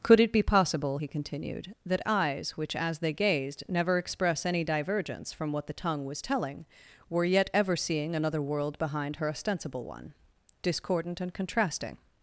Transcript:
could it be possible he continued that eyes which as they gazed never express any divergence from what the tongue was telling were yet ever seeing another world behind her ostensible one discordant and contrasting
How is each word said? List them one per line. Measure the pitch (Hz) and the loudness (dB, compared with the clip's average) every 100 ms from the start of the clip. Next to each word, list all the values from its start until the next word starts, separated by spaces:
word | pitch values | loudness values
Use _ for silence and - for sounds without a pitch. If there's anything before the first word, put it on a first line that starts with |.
could | - 226 | 10 8
it | 226 | 8
be | 220 | 4
possible | - 202 175 151 139 | 4 4 4 0 -2
he | 143 151 | -2 -4
continued | 151 147 143 156 - 165 - | -6 -6 -6 -6 -8 -10 -14
that | 175 185 | -4 -2
eyes | - 214 156 139 - | 0 0 0 -2 -6
which | - 156 | -6 -4
as | - 165 160 | -2 -2 -2
they | 160 | -2
gazed | 151 208 151 135 143 - | 2 2 2 0 -8 -2
never | 175 170 180 | 0 4 2
express | 175 - 180 156 | 0 0 0 2
any | 180 175 | 0 0
divergence | 160 151 151 208 160 107 - | 0 0 0 -2 -2 -8 -10
from | - 156 | -6 -2
what | 147 - | -2 -4
the | |
tongue | - 175 147 | -4 -2 -2
was | 135 147 | -4 -8
telling | - 269 139 147 160 - - - - | -2 -2 -2 -6 -14 -20 -20 -20 -4
were | 170 | 0
yet | 175 185 190 | 4 4 4
ever | 196 190 | 2 2
seeing | 170 - 160 156 | 0 0 -2 0
another | 160 156 156 | 0 0 0
world | 143 147 147 147 | 0 0 -2 -2
behind | 156 147 143 147 | -4 -2 -4 -2
her | 151 | -4
ostensible | 151 - 185 147 127 | -2 -4 -2 -4 -8
one | 117 60 64 - - _ _ _ | -8 -12 -14 -18 -20 _ _ _
discordant | 175 165 - 175 165 175 | -4 -4 -2 -2 -2 -6
and | 180 | -6
contrasting | - 190 - 190 - 101 67 _ _ | -4 -2 0 0 -2 -8 -10 _ _